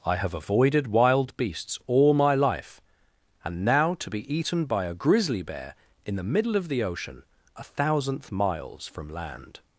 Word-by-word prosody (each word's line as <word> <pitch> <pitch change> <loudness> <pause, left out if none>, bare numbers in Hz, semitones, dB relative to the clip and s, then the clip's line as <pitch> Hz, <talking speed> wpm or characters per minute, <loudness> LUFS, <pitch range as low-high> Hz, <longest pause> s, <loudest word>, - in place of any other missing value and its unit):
I 90 - 0
have 90 0 -3
avoided 125 - +2
wild 125 +4 +4
beasts 105 -11 -4
all 135 +4 +6
my 145 -1 +4
life, 140 0 -1 0.6
and 85 +2 -6
now 150 - +3
to 160 - -8
be 105 +8 -6
eaten 165 +2 -1
by 100 -10 -2
a 85 - -6
grizzly 130 - +2
bear - - -11 0.3
in 100 - -4
the 95 - -6
middle 215 - 0
of 185 -4 -1
the 130 -5 -1
ocean, 90 -5 -6 0.3
a - - -13
thousandth 145 -4 -2
miles 95 -4 -3
from 75 -1 -12
land! 80 -2 -11
125 Hz, 170 wpm, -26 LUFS, 95-145 Hz, 0.6 s, all